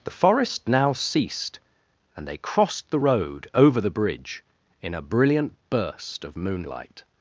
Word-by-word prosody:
"The - - -9
forest 225 - +2
now 135 +4 +4
ceased, - - -2 0.6
and 75 - -12
they 70 +1 -8
crossed 205 - 0
the 155 - 0
road 115 - 0
over 130 -2 +7
the 105 -1 -1
bridge 105 -1 -4 0.4
in 85 - -7
a 80 - -7
brilliant 140 - +2 0.2
burst - - -4
of - - -13
moonlight. 90 -1 -8
120 Hz, 150 wpm, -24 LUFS, 85-145 Hz, 0.6 s, over